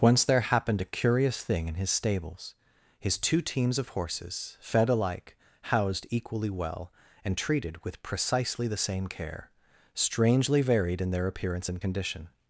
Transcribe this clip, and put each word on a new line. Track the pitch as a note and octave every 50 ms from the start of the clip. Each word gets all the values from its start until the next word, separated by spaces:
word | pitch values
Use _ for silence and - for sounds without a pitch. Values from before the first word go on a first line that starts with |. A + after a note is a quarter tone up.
Once | - A#2 B2 B2 -
there | - C3 B2+
happened | A2 - B2+ A#2 - - A2 F#2+
a | F#2+
curious | _ - - - A#2+ A#2+ B2+ C3+ C3+ A#2+ - -
thing | - G#2+ E2+ D#2+ E2+
in | D#2+
his | F2 F#2+ F#2+
stables. | - - - A2 G2+ F#2 E2 D#2+ E2+ - - - - _ _ _ _ _ _ _ _ _
His | - G2+ - -
two | - - D#3+ E3+
teams | D#3+ - - C3 B2 B2 B2 C#3
of | B2 -
horses, | - G2 F2 D#2 - - - E2+ - - - - - _
fed | - - - A2+ A2+ A#2
alike, | B2 A2+ G2+ F2+ F2 - _ - - _ _ _ _ _ -
housed | - C3 A2+ G2+ G2 F#2+ - - -
equally | A#2+ A#2 - - A2+ A2 A2 G#2
well, | F#2+ F2+ E2+ D#2+ E2+ F2 F2 - _ _ _ _ _ _
and | _ F#2+ F#2
treated | - - - D#3 C#3+ - D#2+ D#2+ E2+ -
with | G2+ - _
precisely | - - G#2 F#2+ - - C3+ B2+ B2 - - - A#2+
the | A2+ G#2+ F#2+
same | - - F#2+ F#2+ F#2+ F#2
care, | - - D#2+ D#2 - - - _ _ _ _ _ _ _ _ _ _
strangely | - - - - - A2+ A2+ B2 C3 C3 - C#3+ D3
varied | C3+ B2+ A#2+ A2 F2+ F2 F2+ F2+
in | F#2 F#2
their | F2+ F2+ F2+
appearance | F#2+ - - - F#2 F2 F2+ - -
and | F2+ F2
condition. | - F#2+ F#2 G2 F#2 - - E2+ D#2+ E2+ _ _ _